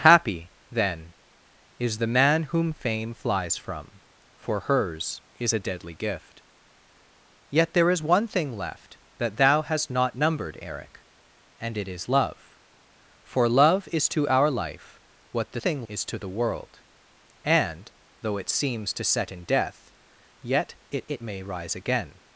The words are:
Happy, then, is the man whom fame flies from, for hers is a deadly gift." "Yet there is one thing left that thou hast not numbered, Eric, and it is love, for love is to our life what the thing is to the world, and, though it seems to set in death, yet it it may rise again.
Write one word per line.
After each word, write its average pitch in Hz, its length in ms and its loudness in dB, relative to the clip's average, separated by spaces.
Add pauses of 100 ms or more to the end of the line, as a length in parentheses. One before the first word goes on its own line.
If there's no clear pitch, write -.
Happy, 107 500 6 (200)
then, 87 420 -2 (640)
is 110 220 -2
the 113 80 0
man 139 380 2
whom 165 280 0
fame 113 400 -4
flies 95 420 -2
from, - 460 -10 (340)
for 104 260 -2
hers 98 600 -2 (140)
is 120 180 -2
a 110 60 0
deadly 90 340 -6
gift." - 480 -8 (1080)
"Yet 160 240 2
there 175 160 4
is 175 100 0
one 180 260 2
thing 147 300 -4
left - 400 -10 (220)
that 113 180 -4
thou 143 240 4
hast 156 300 -4
not 127 240 0
numbered, 143 440 -2
Eric, 78 420 -12 (580)
and 113 180 -4
it 98 100 -4
is 90 220 -8
love, 123 480 0 (640)
for 120 260 2
love 147 420 4
is 160 200 0
to 147 180 0
our 131 220 4
life 85 500 -6 (300)
what 113 220 -2
the 120 100 -6
thing 135 300 -4
is 104 160 -6
to - 140 -6
the 95 100 -6
world, 101 520 -4 (640)
and, 107 480 -2 (300)
though 107 160 -2
it 95 140 -6
seems 117 420 -4
to - 140 -4
set - 260 0
in 90 140 -12
death, 120 440 -2 (520)
yet 131 340 -2 (140)
it 131 160 -6
it 135 160 -6
may 101 220 -8
rise 90 340 -6
again. 101 420 -4 (160)